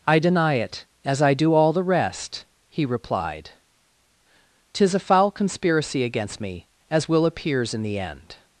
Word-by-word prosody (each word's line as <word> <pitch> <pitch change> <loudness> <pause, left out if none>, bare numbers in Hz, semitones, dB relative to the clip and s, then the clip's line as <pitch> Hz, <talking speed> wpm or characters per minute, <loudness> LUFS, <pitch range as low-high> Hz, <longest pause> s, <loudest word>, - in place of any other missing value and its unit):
"I 155 +1 +6
deny 165 -3 +3
it, 100 -5 -5 0.2
as 135 +1 -1
I 140 -1 +6
do 155 +3 +2
all 155 0 +5
the 185 +2 0
rest," 180 -3 -2 0.2
he 155 - -2
replied. 125 -3 -5 1.2
"'Tis 200 -2 +3
a - - +2
foul 190 +2 +4
conspiracy 165 -8 -1
against 115 -4 -5
me, 90 -4 -10 0.2
as 160 -1 0
will 160 0 +4
appears 135 -8 -2
in 110 -2 -5
the 105 -1 -5
end." 80 -7 -11
155 Hz, 160 wpm, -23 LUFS, 120-170 Hz, 1.2 s, I